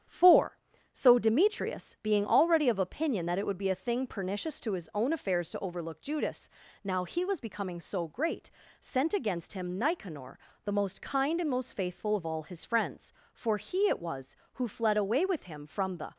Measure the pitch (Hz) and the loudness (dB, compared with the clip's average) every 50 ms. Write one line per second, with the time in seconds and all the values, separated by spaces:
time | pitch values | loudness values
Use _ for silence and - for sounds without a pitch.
0 | _ _ - - 349 370 330 285 - - - _ _ _ _ _ _ _ _ - | _ _ 0 6 8 10 10 8 6 2 -8 _ _ _ _ _ _ _ _ 4
1 | - 262 247 240 185 220 220 262 381 427 - - 180 - - 190 - - - _ | 6 6 6 8 6 2 4 4 4 2 2 0 -4 -4 -4 -4 -4 -6 -6 _
2 | - 214 208 208 202 - 220 262 330 339 339 311 302 254 214 180 185 - - - | -2 0 2 2 2 4 4 4 4 4 4 4 4 2 2 2 -2 -4 -2 -4
3 | 311 311 247 190 165 170 175 185 208 202 196 170 196 190 185 - - 240 233 247 | -2 0 0 0 0 0 0 0 0 -2 -4 -2 0 -2 -2 -2 -2 -2 -2 -2
4 | 269 240 - 208 185 185 202 208 - 320 - - - 226 196 180 165 - - 208 | -2 -4 -4 -4 -2 -2 -2 -2 -4 -4 -4 -4 -2 -2 -2 -2 -4 -4 -2 -2
5 | 226 277 320 - - 202 185 175 170 - - - - 180 165 175 160 160 160 _ | 0 0 -2 -2 -2 0 0 0 0 -2 -4 -4 -6 -4 -4 -6 -6 -6 -8 _
6 | - 262 302 302 233 156 151 - - - _ - - - - _ - 196 185 185 | -6 -4 -2 -2 -2 -2 -2 -4 -6 -8 _ -20 -20 -20 -20 _ -6 -2 -2 -2
7 | 180 - - 339 359 359 392 - - 214 - - 202 185 175 170 - - - 185 | -2 -2 -2 -2 0 0 -2 -2 -4 -8 -6 -4 -4 -4 -4 -4 -4 -2 0 -2
8 | 170 156 - - 294 339 170 - _ - _ - - - - _ - - - 254 | -2 -2 -2 -2 -2 -2 -2 -4 _ -20 _ -20 -20 -20 -20 _ -4 0 2 2
9 | 285 330 - 370 240 214 180 170 165 - - 196 180 180 180 190 226 302 359 - | 2 2 0 0 0 0 -2 -2 -4 -4 -4 -4 -4 -4 -2 0 0 0 -2 -2
10 | - 190 156 143 131 127 - _ - - - _ _ 208 202 202 202 190 - - | -6 -10 -8 -8 -10 -12 -14 _ -20 -20 -20 _ _ -2 0 0 0 0 -2 -6
11 | - - - 269 269 294 330 339 349 302 262 254 254 - - - 185 180 175 - | -8 -4 -2 0 0 0 0 0 0 0 0 0 -2 -2 -4 -2 -4 -4 -4 -4
12 | - 214 214 196 156 160 160 156 156 - 175 156 - - 226 233 202 143 110 - | -2 0 0 0 0 -2 -4 -4 -6 -6 -6 -6 -4 0 0 0 0 0 -4 -8
13 | - - _ _ _ _ _ - - 233 214 208 - - - 381 403 403 - - | -10 -10 _ _ _ _ _ -4 -2 0 0 0 -2 -4 0 0 2 2 0 0
14 | 170 170 147 135 139 - - _ _ _ _ - 247 220 - - 226 214 208 208 | -2 -4 -4 -4 -6 -8 -10 _ _ _ _ -6 -4 -4 -2 0 0 2 2 2
15 | 202 196 220 285 370 381 370 - - 185 160 147 147 156 - - 190 190 185 160 | 0 2 2 0 2 0 -2 -4 -4 -12 -12 -12 -12 -8 -4 -2 -2 -2 -2 -6
16 | 147 95 - | -8 -10 -8